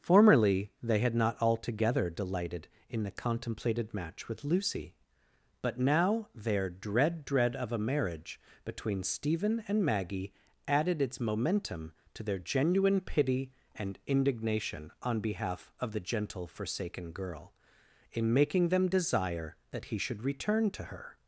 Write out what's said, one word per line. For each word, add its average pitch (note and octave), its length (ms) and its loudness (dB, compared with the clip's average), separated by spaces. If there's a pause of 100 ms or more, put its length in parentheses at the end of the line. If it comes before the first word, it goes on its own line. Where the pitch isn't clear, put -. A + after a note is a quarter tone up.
Formerly A#2+ 680 8 (100)
they A2+ 180 2
had A#2 160 2
not A2+ 240 2
altogether A2+ 680 2
delighted F2 580 -4 (220)
in A2+ 140 -2
the G2+ 80 -4
contemplated A#2 840 -2
match F2 340 -6
with - 160 -6
Lucy, C#3+ 520 -2 (680)
but B2 180 -4
now F3 540 2
their G#2 380 0
dread A#2+ 520 0
dread B2 320 0
of B2+ 160 -4
a A#2+ 60 0
marriage G#2+ 640 -2 (240)
between G2+ 380 -4
Stephen G3+ 640 -2
and G#3 180 2
Maggie G2 480 -2 (340)
added D3+ 360 2
its B2+ 160 -4
momentum A2 760 -2 (220)
to - 80 -10
their G2+ 160 -2
genuine F#3 640 2
pity C3 500 0 (240)
and G2 320 -6
indignation A2 840 0 (120)
on A#2 160 0
behalf G#2 520 -4 (100)
of A#2 100 -4
the G#2 80 -4
gentle F#2+ 480 -4
forsaken F2 640 -8
girl, E2+ 420 -8 (600)
in A2+ 200 2
making D3 360 4
them F#3 200 2
desire F#2 680 -2 (140)
that - 140 -8
he A2 120 -4
should G#2+ 260 -6
return G3+ 480 0
to F2+ 140 -10
her. - 320 -14 (100)